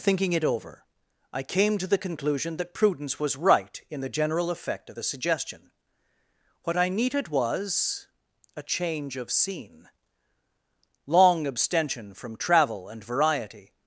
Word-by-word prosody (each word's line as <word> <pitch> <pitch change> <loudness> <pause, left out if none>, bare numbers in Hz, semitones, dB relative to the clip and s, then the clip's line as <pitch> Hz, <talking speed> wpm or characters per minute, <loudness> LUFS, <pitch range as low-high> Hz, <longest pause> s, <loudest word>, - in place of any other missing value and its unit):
Thinking 190 -2 +2
it 165 -1 +1
over 120 -6 -3 0.5
I 135 - -4
came 205 +8 +2
to 185 - -3
the 195 +1 +2
conclusion 160 -3 -3
that 175 0 -6
Prudence 145 -10 +1
was 145 -2 0
right 170 +8 +3
in 145 -3 -6
the 135 - -4
general 155 +4 0
effect 175 - -6
of - - -15
the - - -10
suggestion. - - -2 0.9
What 170 +1 -2
I 180 0 +4
needed 245 - -1
was 190 - 0 0.5
a - - -8
change 155 -6 -3
of 125 -2 -6
scene. 185 - -1 1.2
Long 175 -2 +6
abstention 130 - 0
from 110 +3 -11
travel 155 - +3
and 110 -1 -12
variety 120 -5 -1
160 Hz, 145 wpm, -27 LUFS, 135-185 Hz, 1.2 s, Long